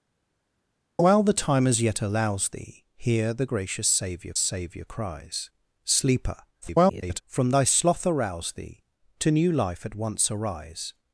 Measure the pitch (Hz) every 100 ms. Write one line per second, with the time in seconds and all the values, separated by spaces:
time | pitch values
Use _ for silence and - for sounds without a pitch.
0 | _ _ _ _ _ _ _ _ _ -
1 | 175 208 208 202 - 135 131 113 113 104
2 | 104 107 110 98 - - - - _ _
3 | 120 113 110 117 131 113 95 - 107 -
4 | 95 87 87 87 - 95 87 90 82 -
5 | 104 73 78 - - _ _ _ - -
6 | 135 127 - - _ _ - 117 185 190
7 | 90 85 _ - 123 139 131 - 170 170
8 | 185 151 107 85 - - 92 - _ _
9 | _ _ 160 156 180 151 95 87 110 101
10 | 110 98 - 107 107 82 80 78 - _
11 | _